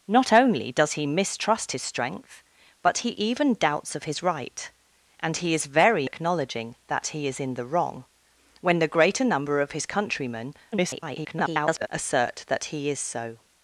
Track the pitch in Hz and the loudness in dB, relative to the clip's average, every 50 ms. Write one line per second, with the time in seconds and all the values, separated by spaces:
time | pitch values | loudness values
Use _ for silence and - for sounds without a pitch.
0 | _ - 202 254 262 - 220 226 262 254 190 123 107 120 131 - 151 151 - 151 | _ 4 4 4 6 8 6 8 8 6 4 2 -2 -2 2 2 2 2 2 -2
1 | 151 143 147 180 196 - - - - - 226 220 - - - - - - - - | -2 0 0 0 0 -2 -4 -4 0 0 0 0 0 -6 -6 -6 -6 -6 -4 -4
2 | 120 131 180 - - - - - _ _ _ _ _ - _ _ - - - - | -4 -4 -6 -10 -14 -18 -20 -20 _ _ _ _ _ -20 _ _ 0 0 0 2
3 | - 240 - - 208 220 247 - 294 285 220 - - 151 147 - - - - 151 | -4 -4 -4 -2 -2 -2 0 2 2 2 2 2 2 0 0 -2 -6 -8 -10 -8
4 | - 160 147 - 170 180 165 143 120 - _ - - - _ _ _ _ _ _ | -6 -6 -6 -2 -2 -2 -2 -2 -8 -10 _ -14 -14 -14 _ _ _ _ _ _
5 | _ _ _ - - 165 160 - 175 170 160 156 - 147 135 156 175 220 233 165 | _ _ _ -6 -4 -4 -2 -2 0 0 0 0 -2 2 6 6 6 6 6 2
6 | 135 131 - - 160 170 180 165 139 123 - 117 113 113 120 _ _ - 147 131 | 0 -2 -4 -4 -2 0 0 0 -2 -2 -4 -8 -8 -8 -12 _ _ -4 -4 -4
7 | - - - 156 143 135 131 - 139 131 127 127 123 123 151 175 156 131 127 127 | -2 -4 -6 -4 -4 -4 -4 -4 -6 -6 -4 -6 -6 -2 0 0 0 0 -4 -10
8 | 127 _ _ _ _ _ _ _ _ _ _ - - 180 175 170 165 151 - 165 | -18 _ _ _ _ _ _ _ _ _ _ -2 0 2 4 4 2 2 6 6
9 | 160 185 202 - 262 240 175 139 143 147 147 143 143 143 - 156 - - - 202 | 6 6 4 2 2 2 2 0 0 0 0 0 0 0 -2 -8 -6 -2 -2 -4
10 | 208 139 - - 139 123 117 113 117 139 156 - - _ - 196 180 - - - | -2 -2 -4 -6 -4 -6 -6 -8 -10 -10 -12 -14 -12 _ -2 0 0 0 -2 -8
11 | - 151 127 - 156 - - 165 170 151 160 156 151 156 160 - - - - 165 | -10 -10 -8 -8 -10 -8 -2 -2 -2 0 0 2 2 2 0 0 -4 -6 -6 -6
12 | - - - 131 120 117 - - - - 135 - - - - 151 143 147 143 131 | -4 0 2 2 2 2 -2 -10 -4 -4 -4 -4 -4 -6 -6 -4 -2 -2 -2 -4
13 | - - - 123 117 113 113 113 _ _ _ _ | -6 -6 -6 -8 -8 -8 -10 -14 _ _ _ _